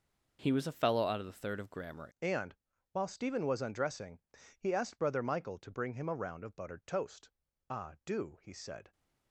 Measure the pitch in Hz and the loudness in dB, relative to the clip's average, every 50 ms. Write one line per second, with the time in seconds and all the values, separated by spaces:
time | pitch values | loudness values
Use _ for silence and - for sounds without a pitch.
0 | _ _ _ _ _ _ _ - - 143 131 135 135 165 147 - 139 117 113 117 | _ _ _ _ _ _ _ 2 4 6 6 6 4 2 0 4 6 6 8 8
1 | 110 92 107 104 98 92 92 - - 104 104 98 101 98 - 92 87 85 78 82 | 6 4 4 0 -2 -4 -6 -4 -2 -2 -2 -2 -4 -6 -6 -6 -6 -6 -6 -8
2 | 80 - - _ 165 180 190 135 98 - - _ _ _ _ _ _ _ _ 190 | -10 -10 -8 _ -2 0 0 0 -2 -4 -10 _ _ _ _ _ _ _ _ -2
3 | 196 190 - - 240 262 262 247 165 139 131 113 131 113 104 110 135 151 - - | -2 -2 -2 -2 -2 0 0 2 2 2 2 2 0 -2 2 2 0 0 0 -4
4 | 104 90 87 - _ _ - - - - - _ - 190 180 190 240 - - _ | -10 -10 -10 -16 _ _ -20 -20 -20 -20 -16 _ 0 2 2 2 0 -2 -2 _
5 | 160 147 135 131 120 123 143 170 - - 92 87 - 107 101 123 123 127 120 123 | 2 2 2 2 2 2 0 0 0 -4 -8 -8 -10 -8 -4 -2 -2 -2 -2 -2
6 | 147 165 170 131 101 90 85 82 95 113 - - 92 85 87 80 _ - - 190 | -2 -2 -2 -2 -2 -4 -4 -6 -8 -10 -8 -8 -8 -8 -8 -10 _ -2 -2 -2
7 | - - - - - _ _ _ _ _ _ _ _ _ 127 113 90 78 80 _ | -2 -2 -8 -20 -20 _ _ _ _ _ _ _ _ _ -6 -6 -6 -8 -12 _
8 | _ - 208 220 117 76 73 - _ 104 90 - - - 73 52 - - _ _ | _ -2 -2 -2 -2 -4 -8 -14 _ -14 -12 -10 -8 -8 -8 -8 -10 -16 _ _
9 | _ _ _ _ _ _ | _ _ _ _ _ _